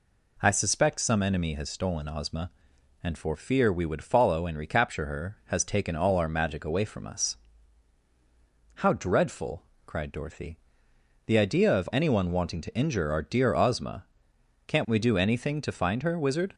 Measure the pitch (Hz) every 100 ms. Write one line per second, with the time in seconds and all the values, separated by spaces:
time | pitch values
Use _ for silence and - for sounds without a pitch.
0 | _ _ _ - 104 - 107 - 151 -
1 | - 110 98 95 82 73 71 - 92 82
2 | 73 78 73 80 87 _ _ _ _ _
3 | 90 78 80 78 - 131 117 87 82 76
4 | - 123 120 80 87 78 78 117 123 -
5 | 73 73 90 107 - 92 - 104 92 80
6 | 95 92 80 80 80 73 78 87 107 -
7 | 52 - - - - _ _ _ _ _
8 | _ _ _ _ _ _ _ - 196 143
9 | 92 110 170 - 69 76 _ _ - 82
10 | 76 - 76 - - 82 _ _ _ _
11 | _ _ - 110 101 151 208 107 87 127
12 | 165 107 90 87 85 85 - - 160 110
13 | 76 78 78 120 127 76 110 117 62 53
14 | - _ _ _ _ _ - 151 113 110
15 | 117 95 98 120 147 151 - - 90 113
16 | 165 170 139 147 190